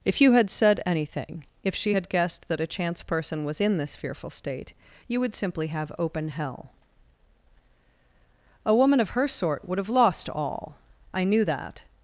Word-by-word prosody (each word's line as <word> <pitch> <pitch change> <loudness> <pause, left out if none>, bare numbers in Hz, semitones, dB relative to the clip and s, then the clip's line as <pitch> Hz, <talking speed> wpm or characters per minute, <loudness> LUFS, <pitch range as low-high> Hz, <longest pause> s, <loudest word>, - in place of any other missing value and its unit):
If - - 0
you 275 -2 +9
had 240 -4 +6
said 210 +1 +4
anything, 160 -2 -4 0.2
if 195 - -1
she 210 - +1
had 195 -2 0
guessed 175 -2 0
that 160 -2 -2
a 160 - 0
chance 170 0 -4
person 160 -2 -3
was 150 +4 -5
in 205 -1 +3
this 145 -2 -4
fearful - - -9
state, - - -7 0.3
you 245 0 -1
would 250 -4 -1
simply 165 -5 -3
have 155 -1 -5
open 160 -2 -3
hell. 150 -4 -7 1.9
A 215 - +5
woman 270 +3 +6
of 225 - +1
her 260 +4 +1
sort 165 - 0
would 185 +2 -2
have 195 +1 -3
lost 235 -7 +4
all" 150 -2 -6 0.3
"I 185 - -1
knew 215 +3 +3
that." - - -5
180 Hz, 180 wpm, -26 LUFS, 155-215 Hz, 1.9 s, you